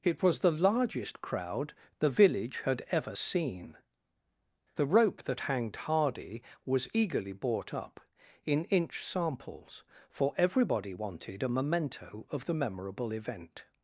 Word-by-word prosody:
It 175 -1 +1
was 180 -3 +5
the 180 - +5
largest 190 - +1
crowd 90 +12 -4 0.3
the 150 - +4
village 135 - +5
had 130 -2 -1
ever 105 -2 -1
seen. 125 - -2 1.0
The 145 - +2
rope 215 +7 +5
that 130 -1 -3
hanged 120 -6 -2
Hardy 140 -7 -1 0.2
was 130 -1 +1
eagerly 190 - +1
bought 115 +4 -3
up, - - -7 0.5
in 150 +2 +1
inch 180 -4 +1
samples, 165 -7 -5 0.3
for 140 +1 0
everybody 180 - +2
wanted 95 +1 -8
a 130 - +1
memento 130 -4 -2
of 140 -3 -5
the 170 - -1
memorable 110 - -3
event. 95 -6 -8
135 Hz, 135 wpm, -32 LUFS, 110-170 Hz, 1.0 s, was